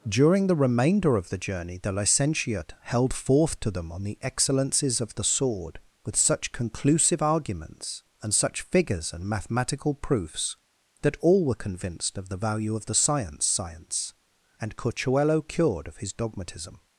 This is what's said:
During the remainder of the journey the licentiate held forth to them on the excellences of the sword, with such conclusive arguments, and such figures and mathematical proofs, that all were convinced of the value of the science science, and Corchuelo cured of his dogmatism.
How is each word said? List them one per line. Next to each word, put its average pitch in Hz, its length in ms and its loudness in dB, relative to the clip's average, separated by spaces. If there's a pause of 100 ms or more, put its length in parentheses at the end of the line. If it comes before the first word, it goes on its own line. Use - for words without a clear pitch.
During 156 400 4
the 180 80 4
remainder 139 600 4
of 92 140 -2
the 98 80 -4
journey 90 400 -6
the 101 140 -2
licentiate 104 880 0
held 127 320 0
forth 151 460 2
to - 100 -2
them 87 220 -6
on 87 100 -8
the 101 180 -6
excellences 135 800 0
of 117 140 -4
the 110 100 -6
sword, 98 560 -2 (260)
with 104 100 -4
such - 380 2
conclusive 147 680 2
arguments, 151 800 -4 (180)
and 107 120 -2
such - 280 0
figures 123 500 0
and 90 160 -8
mathematical 123 680 -2
proofs, - 640 -2 (460)
that - 160 2
all 180 260 6
were - 220 0
convinced 90 520 -6
of 92 120 -10
the 95 80 -6
value 107 400 -2
of 98 80 -8
the - 80 -6
science 113 500 0
science, - 680 -4 (480)
and 110 160 -8
Corchuelo 143 680 2
cured 131 400 0
of - 120 -14
his 101 160 -8
dogmatism. 98 680 -8 (180)